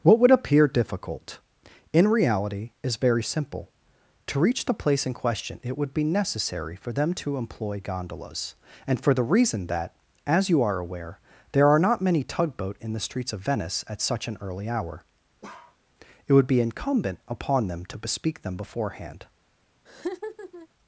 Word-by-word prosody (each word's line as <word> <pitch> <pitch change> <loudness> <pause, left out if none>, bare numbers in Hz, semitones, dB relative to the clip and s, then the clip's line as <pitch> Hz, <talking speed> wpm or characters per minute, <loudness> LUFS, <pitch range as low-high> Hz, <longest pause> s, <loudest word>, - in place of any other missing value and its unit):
"What 215 - +10
would 245 +2 +7
appear 150 - +7
difficult, 120 -5 -4 0.6
in 170 +5 +7
reality 110 - +1
is 125 -3 -1
very 120 0 +3
simple. 145 +4 -4 0.6
To 140 - -1
reach 230 - +3
the - - +1
place 145 -7 +1
in 130 - -2
question 120 -3 -3
it 125 +2 -6
would 145 -2 -3
be 155 - 0
necessary 110 - -1
for 120 +5 -8
them 150 +7 0
to 145 -5 -4
employ 110 -4 -6
gondolas, 95 -2 -7 0.3
and 130 -3 +1
for 140 - +4
the 130 - +1
reason 160 - +3
that, 85 -1 -4 0.3
as 185 +6 +3
you 155 -7 +5
are 100 -5 0
aware, 85 -1 -9 0.3
there 140 +1 +6
are 150 +1 +8
not 205 +8 +3
many 175 -6 +2
tugboat 110 - -3
in 110 -1 -6
the 110 - -4
streets 125 +3 -4
of 100 -3 -9
Venice 95 -11 -1
at 105 -1 -8
such 115 - -1
an 110 -5 -7
early 100 +1 -7
hour, 115 -8 -5 1.3
it 140 - +6
would 135 -2 +8
be 130 -3 +4
incumbent 120 - -1
upon 120 0 -1
them 85 0 -7
to 100 - -11
bespeak 135 +9 -3
them 95 -2 -6
beforehand. - - -8
125 Hz, 165 wpm, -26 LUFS, 100-150 Hz, 1.3 s, What